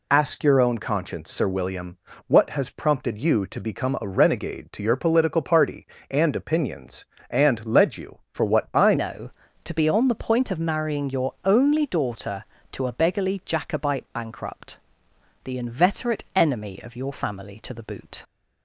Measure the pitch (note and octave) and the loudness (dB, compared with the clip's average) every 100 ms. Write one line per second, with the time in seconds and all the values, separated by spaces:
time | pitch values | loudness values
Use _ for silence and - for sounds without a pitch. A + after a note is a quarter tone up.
0 | _ C#3+ D3 - D3+ C3+ B2 A#2 - G2+ | _ 2 2 0 4 6 4 0 -2 -4
1 | - E2+ E2 - G2+ F#2 F#2 F#2 F2+ F2+ | -4 -8 -8 -2 0 0 -2 -4 -8 -12
2 | _ - _ C#3+ - C#3 C3+ - D3+ C#3+ | _ -20 _ 4 4 -4 -6 -2 0 0
3 | B2 G#2+ D3+ A#2+ F#2+ - G#2 G2 C3 C3+ | -2 -2 0 0 0 -6 -6 -4 -2 -2
4 | G#2 F#2+ E3 A2+ E2+ - D2+ - G#2+ B2+ | -2 4 4 4 -4 -8 -12 -4 -2 0
5 | E3 E3 D#3 D#3+ - E3 C#3+ - - - | 2 2 2 -2 2 4 4 -2 -16 -20
6 | - C#3 D#3+ G#2+ - E3 B2 C#2 C2 - | -4 0 2 0 -2 0 0 -6 -12 -14
7 | - _ - B2+ D3 A2+ A2 B2 F#3 - | -16 _ -4 2 2 2 2 4 4 0
8 | D#2 - _ - G#2+ G#2+ - C#3 G3+ D3+ | -12 -14 _ -2 4 4 4 2 4 2
9 | G2 - A#2+ _ _ _ - D#3+ D#3 F#3+ | -2 -6 -14 _ _ _ -6 0 2 2
10 | C4 A3+ - A#3 C4 D#3+ E3 D#3 D#3 D3 | 2 0 0 0 2 -2 -2 -2 -2 -2
11 | C#3 C3 C3 _ - G#3+ C#4+ D4+ D4 E3+ | -2 -2 -4 _ 2 4 4 2 0 0
12 | B2+ A2+ A2 G2+ - _ _ - B2+ A#2+ | -2 -4 -6 -8 -10 _ _ -4 -4 0
13 | E3 G3+ F#3+ F#3+ - D#3+ - D3 C#3+ C#3 | 0 0 -2 -4 -4 -4 -4 -4 -2 -4
14 | - A#2 A2+ A2+ G#2 - - - _ _ | -6 -10 -10 -8 -10 -10 -16 -16 _ _
15 | _ _ _ _ - B2+ A#2+ A#2+ F3+ - | _ _ _ _ -8 -6 -6 2 2 2
16 | A#3+ A#3 - F#3+ D#3+ A#2 G#2 F#2 A2+ A#2+ | -4 -4 -2 0 2 0 -6 -10 -12 -8
17 | C3+ - A#2+ G2 G2+ G2+ - A#2 A2 G#2 | -8 -4 -6 -6 -12 -10 -8 -8 -8 -10
18 | - - - _ _ _ | -10 -14 -14 _ _ _